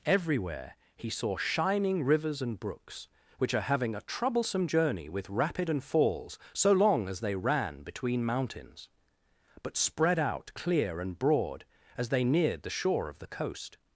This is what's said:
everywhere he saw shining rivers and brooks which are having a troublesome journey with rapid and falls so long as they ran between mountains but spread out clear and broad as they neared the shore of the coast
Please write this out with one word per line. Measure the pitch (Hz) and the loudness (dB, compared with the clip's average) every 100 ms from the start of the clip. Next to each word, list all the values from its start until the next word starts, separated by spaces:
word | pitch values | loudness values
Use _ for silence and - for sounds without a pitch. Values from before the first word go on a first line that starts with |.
everywhere | - 190 165 139 90 73 65 - _ | 2 2 2 0 0 -4 -8 -16 _
he | - 113 | -8 -6
saw | - 113 92 | -2 -2 0
shining | - - 175 202 196 190 | 0 0 2 2 0 0
rivers | 131 151 156 143 | 4 2 2 -4
and | 123 107 | -4 -4
brooks | 104 - - - - _ _ - | -6 -8 -12 -16 -16 _ _ -2
which | 127 | 0
are | 117 | 0
having | 135 139 120 | 2 0 0
a | 104 | -4
troublesome | - - - 233 226 185 175 | -8 -2 0 0 0 0 2
journey | 160 160 95 73 | 2 2 0 -4
with | 92 95 | -6 -2
rapid | 101 160 - 170 | 0 0 0 -2
and | 147 | -2
falls | - 160 123 78 - - - | 0 4 4 2 -8 -16 -12
so | - 196 | 0 4
long | 190 208 151 95 | 6 6 4 0
as | 90 | -2
they | 107 | -2
ran | 95 107 147 98 71 | 0 0 0 -2 -6
between | 73 - 123 123 | -12 -4 -2 0
mountains | 117 123 131 - - - - _ _ _ _ _ _ - | 0 0 -2 -6 -14 -18 -20 _ _ _ _ _ _ -12
but | 139 | -6
spread | - - - 160 170 | -2 -2 2 2 2
out | 139 73 - | 0 -2 -8
clear | - 170 170 101 82 | -6 0 0 0 -2
and | 92 87 | -4 0
broad | 139 147 85 67 - _ _ - | 2 2 0 -6 -14 _ _ -6
as | 120 | -2
they | 131 | 0
neared | 123 160 151 82 | 2 4 2 0
the | 92 | -6
shore | - 185 156 78 | -4 -2 0 -4
of | 73 | -8
the | |
coast | 80 - 139 - - - _ | -12 -6 -6 -6 -12 -16 _